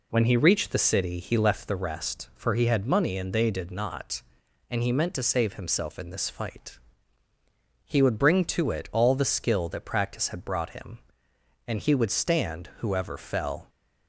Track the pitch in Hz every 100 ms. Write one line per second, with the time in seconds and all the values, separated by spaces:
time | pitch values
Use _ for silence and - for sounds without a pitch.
0 | _ 113 117 120 151 202 - - - 104
1 | 90 87 - 117 107 98 - 95 87 78
2 | - - - - 123 107 117 110 107 190
3 | 143 95 92 110 113 98 87 95 104 -
4 | - - - _ _ _ _ 120 120 127
5 | 175 156 127 - 110 - 90 - 78 -
6 | 85 80 - - 107 - - - - _
7 | _ _ _ _ _ _ _ _ _ 143
8 | 131 107 143 185 175 - 139 78 - 110
9 | 120 131 135 - - 101 85 87 - 110
10 | 98 - - 90 - 90 82 - - 113
11 | _ _ _ _ _ _ - 107 - 139
12 | 113 - - 170 92 80 87 - 110 92
13 | 90 71 - 95 73 71 - _ _ _